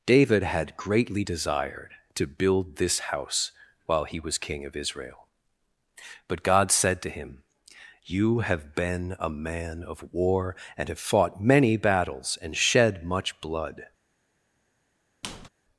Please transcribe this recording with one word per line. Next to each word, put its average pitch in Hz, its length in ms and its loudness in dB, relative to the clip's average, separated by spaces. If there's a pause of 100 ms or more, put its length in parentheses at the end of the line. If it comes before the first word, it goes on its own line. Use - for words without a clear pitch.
David 120 340 6
had 82 360 -2
greatly 104 460 0
desired 78 680 -4 (240)
to - 100 -2
build 92 520 0
this 87 220 0
house - 520 -4 (340)
while 78 200 0
he - 140 -8
was 78 180 -6
king 73 260 -6
of 69 120 -12
Israel, 69 520 -10 (1000)
but 85 140 -4
God 95 280 6
said 92 300 2
to - 80 -6
him: 69 340 -12 (640)
"You 110 340 2
have 87 360 -2
been 90 440 -2
a 85 100 -4
man 82 540 -6
of 80 300 -12
war, 92 420 0 (220)
and 76 100 -4
have 80 120 -8
fought 98 420 2
many 123 340 6
battles, 90 680 0
and 80 140 -8
shed 110 480 4
much 90 380 -4
blood. 78 460 -6 (1900)